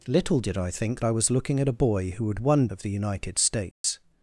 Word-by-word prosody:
Little 155 +1 +2
did 100 -5 -4
I 90 -1 -3
think 115 +6 -4
I 115 - +3
was 115 +1 +3
looking 135 +2 0
at 140 0 +1
a - - +3
boy 105 -8 0
who 110 +5 -5
would 105 -2 -3
one 140 +1 +4
of 95 +2 -11
the 105 - -4
United 100 -1 -3
States!" - - +1
115 Hz, 240 wpm, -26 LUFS, 100-130 Hz, -, one